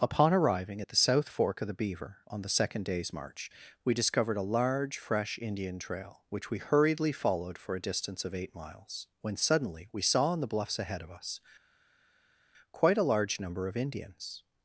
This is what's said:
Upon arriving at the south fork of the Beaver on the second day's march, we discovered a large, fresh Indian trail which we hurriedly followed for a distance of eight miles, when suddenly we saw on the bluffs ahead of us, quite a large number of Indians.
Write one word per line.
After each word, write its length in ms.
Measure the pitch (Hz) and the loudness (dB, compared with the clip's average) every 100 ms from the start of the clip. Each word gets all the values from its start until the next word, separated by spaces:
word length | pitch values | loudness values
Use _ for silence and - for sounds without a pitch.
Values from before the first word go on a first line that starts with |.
Upon 300 | 120 - 156 | 2 6 6
arriving 480 | 185 147 92 95 101 | 8 4 4 -2 -6
at 100 | 101 | -2
the 140 | - | 2
south 260 | - 131 - | 4 4 2
fork 320 | - 98 - | 0 0 2
of 60 | 101 | -4
the 60 | |
Beaver 460 | 95 104 87 69 - _ | -2 -2 -2 -8 -12 _
on 120 | 104 | -8
the 140 | 98 | -2
second 300 | - 107 110 | 2 2 0
day's 280 | 98 90 82 | -2 -2 -4
march, 380 | 80 69 - - - - _ | -8 -10 -10 -14 -14 -20 _
we 100 | - | 0
discovered 440 | 117 113 - 113 104 | 2 2 2 0 0
a 160 | 98 | 0
large, 440 | 113 123 135 139 - | 2 2 0 -2 -6
fresh 400 | - 107 104 - | -2 0 0 -6
Indian 400 | 113 98 95 90 | -4 -2 -4 -6
trail 460 | - 92 - - _ | -6 -6 -8 -16 _
which 220 | 101 - | -6 -4
we 80 | 104 | -6
hurriedly 520 | - 147 151 151 156 | 4 4 4 2 -2
followed 480 | 139 110 90 87 87 | 0 0 0 -2 -8
for 160 | - | -6
a 60 | 92 | -4
distance 420 | 98 - - 90 | -4 -4 -6 -6
of 100 | 90 | -6
eight 220 | 92 92 | -6 -6
miles, 540 | 90 78 104 98 - - _ | -10 -12 -14 -14 -14 -14 _
when 120 | 110 | -6
suddenly 540 | 98 - 156 120 80 90 | -2 2 2 2 -8 -8
we 100 | 104 | -2
saw 260 | - 131 151 | 2 4 4
on 120 | 175 | 0
the 80 | 123 | 0
bluffs 320 | 107 104 - | -2 -2 -4
ahead 240 | 98 95 | -4 -4
of 80 | 82 | -6
us, 300 | 87 - - - - _ _ _ _ _ _ _ _ _ - _ | -12 -12 -12 -16 -20 _ _ _ _ _ _ _ _ _ -20 _
quite 240 | - 160 214 | 4 4 6
a 140 | 160 | 4
large 280 | 107 104 - | 4 2 -2
number 300 | 92 90 95 | -4 -4 -2
of 80 | 110 | -2
Indians. 680 | 139 131 - - - - _ _ | -4 -4 -10 -14 -14 -14 _ _